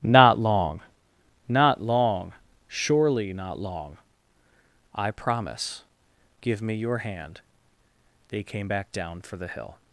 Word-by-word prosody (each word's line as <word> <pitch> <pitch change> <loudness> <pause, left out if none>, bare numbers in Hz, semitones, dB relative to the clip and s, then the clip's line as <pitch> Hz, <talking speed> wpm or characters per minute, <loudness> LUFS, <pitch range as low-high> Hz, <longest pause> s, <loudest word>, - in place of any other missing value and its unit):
"Not 120 -1 +10
long. 100 -8 +1 0.7
Not 135 -1 +5
long. 115 -4 +1 0.3
Surely 145 -10 +2
not 95 -1 -9
long." 90 -6 -9 1.0
"I 100 +1 -2
promise." 115 -1 -4 0.6
"Give 115 -4 -2
me 110 0 -3
your 120 +2 -2
hand." 90 -9 -10 0.9
They 105 +1 -6
came 100 -1 -8
back 100 -1 -4
down 85 -4 -7
for 100 0 -13
the 90 -1 -9
hill. - - -12
105 Hz, 120 wpm, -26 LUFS, 95-120 Hz, 1.0 s, Not